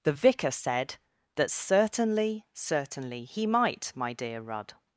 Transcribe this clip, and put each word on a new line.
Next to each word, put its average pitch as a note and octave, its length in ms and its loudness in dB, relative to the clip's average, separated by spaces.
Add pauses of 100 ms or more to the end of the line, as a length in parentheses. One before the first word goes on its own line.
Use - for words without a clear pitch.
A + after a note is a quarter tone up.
The D3+ 100 2
Vicar A#3+ 400 4
said B2+ 440 -4 (400)
that C#3+ 160 2
certainly, G#3+ 1040 2
certainly C3 720 -4
he G#3+ 240 -2
might, A3+ 480 0
my B2 160 -2
dear A#2 280 -6
Rudd. A2 340 -8 (220)